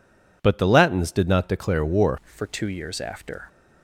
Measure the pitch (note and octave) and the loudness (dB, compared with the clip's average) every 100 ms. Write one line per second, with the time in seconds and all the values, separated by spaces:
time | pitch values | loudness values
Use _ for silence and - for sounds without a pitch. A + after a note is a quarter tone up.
0 | _ _ _ _ G#2 - F#2 C3 F3 F#2 | _ _ _ _ 0 2 4 6 4 2
1 | E2+ - F2+ F#2 - F#2+ - E2 D#2 F#2+ | -2 -2 2 0 0 -4 -2 -2 0 2
2 | F#2 B1 - - G#2+ - G#2 F#2 D2+ - | 0 0 -12 -12 -10 -6 -8 -8 -10 -10
3 | - - - - - _ _ _ | -10 -12 -14 -16 -16 _ _ _